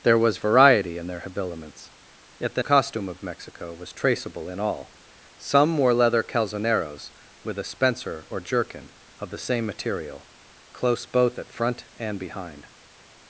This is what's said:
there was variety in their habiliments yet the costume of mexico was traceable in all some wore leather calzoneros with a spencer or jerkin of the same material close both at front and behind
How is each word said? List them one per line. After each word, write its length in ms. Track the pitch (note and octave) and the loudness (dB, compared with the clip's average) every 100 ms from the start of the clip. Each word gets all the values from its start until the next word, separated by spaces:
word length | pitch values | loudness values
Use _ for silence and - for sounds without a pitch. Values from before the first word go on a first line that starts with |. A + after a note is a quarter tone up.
there 140 | B2 A#2 | 6 6
was 200 | A2+ G2+ | 4 2
variety 580 | G#2+ A#2+ C#3 A2+ F#2 E2+ | 4 8 8 6 2 -6
in 80 | |
their 140 | E2+ F2+ | -6 -8
habiliments 720 | F#2+ F#2 F#2 E2 D#2 - - - - - - - | -8 -6 -6 -6 -12 -16 -20 -20 -20 -20 -20 -8
yet 160 | A#2+ | -4
the 80 | - | -4
costume 480 | A#2+ C#3+ - A#2 G2 | 2 2 2 -6 -6
of 140 | F2 | -6
mexico 500 | F#2+ E2 - - F2 | -10 -10 -14 -12 -12
was 200 | E2+ F2+ | -10 -14
traceable 560 | - C3+ A#2+ - E2+ E2 | -2 0 0 -4 -8 -8
in 120 | F#2 | -4
all 300 | G#2 D2+ C2 - - - - - | -2 -4 -10 -20 -20 -20 -20 -16
some 400 | - C#3 D3+ D#3+ | 2 4 4 4
wore 160 | B2+ | 4
leather 280 | A#2+ A#2+ A#2 | 4 4 2
calzoneros 880 | - B2 G#2 G#2 A2 G#2+ D#2 D2 - - - - | 0 0 0 0 2 2 0 -8 -16 -20 -20 -10
with 160 | A#2 G2 | -6 -6
a 60 | |
spencer 640 | F#2 - C3 A#2+ F#2+ D#2+ - | -8 0 0 0 -6 -8 -6
or 120 | G2+ | -8
jerkin 500 | F2 B2 A2+ D2 - - - - | -2 -2 -2 -8 -16 -20 -20 -12
of 100 | G2 | -10
the 80 | G2+ | -8
same 260 | - A#2+ | -4 -2
material 640 | A2 - A#2 F#2+ D2+ C#2 - - - - - | -2 -4 -4 -4 -6 -12 -18 -20 -20 -20 -20
close 340 | - B2 A#2+ - | -2 0 0 0
both 320 | B2+ B2 A#2+ | 2 2 0
at 140 | E2 | -12
front 340 | - A#2+ A#2+ - - | -2 -2 -2 -10 -8
and 180 | A2 G2+ | -6 -4
behind 480 | F2+ G2+ F2 D2 C#2+ - - - - - | -6 -8 -10 -14 -20 -20 -20 -20 -20 -20